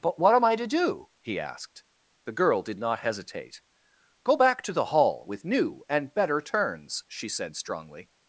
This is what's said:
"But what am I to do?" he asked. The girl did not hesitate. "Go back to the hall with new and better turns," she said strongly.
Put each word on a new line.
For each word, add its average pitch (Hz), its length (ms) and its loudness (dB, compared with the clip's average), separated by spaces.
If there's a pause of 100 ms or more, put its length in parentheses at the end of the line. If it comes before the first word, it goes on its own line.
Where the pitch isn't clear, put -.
"But 165 180 -2
what 190 160 8
am 247 80 6
I 226 120 4
to 233 120 -6
do?" 320 420 -2 (100)
he 101 200 -6
asked. - 440 -10 (420)
The 117 60 -8
girl 120 300 2
did 95 180 -8
not 113 200 -2
hesitate. 98 600 -6 (640)
"Go 277 120 4
back 254 280 4
to 202 100 -6
the 139 120 0
hall 101 400 2
with 101 180 -8
new 143 440 -2
and 143 260 -2
better 151 280 0
turns," 92 680 -4
she - 200 -10
said 85 280 -8
strongly. 80 540 -10 (200)